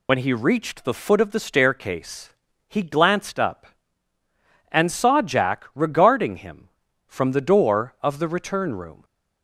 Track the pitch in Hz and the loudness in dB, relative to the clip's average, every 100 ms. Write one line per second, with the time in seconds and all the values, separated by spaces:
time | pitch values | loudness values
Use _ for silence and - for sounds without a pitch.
0 | - 131 131 120 127 240 - - - 113 | 0 0 2 0 0 -2 -4 -8 -8 -6
1 | - 208 214 220 - 143 131 131 104 85 | 0 0 2 -4 -2 2 2 0 -8 -8
2 | - - - _ _ _ _ 208 170 147 | -10 -18 -20 _ _ _ _ -6 -2 2
3 | 175 202 - - 104 - - _ _ _ | 2 2 -4 -4 -4 -4 -20 _ _ _
4 | _ _ _ _ _ _ _ 156 170 - | _ _ _ _ _ _ _ 0 0 2
5 | 240 285 190 123 92 104 - 131 160 147 | 2 2 2 0 0 -4 -10 -6 -2 4
6 | 202 262 143 90 92 71 _ _ _ _ | 4 4 -4 -6 -14 -20 _ _ _ _
7 | _ - 131 135 131 202 131 104 120 _ | _ -2 0 0 2 4 4 0 -2 _
8 | 143 143 165 175 - 196 185 98 85 55 | -6 -4 -6 -6 -6 -6 -4 -6 -10 -18
9 | _ _ _ _ | _ _ _ _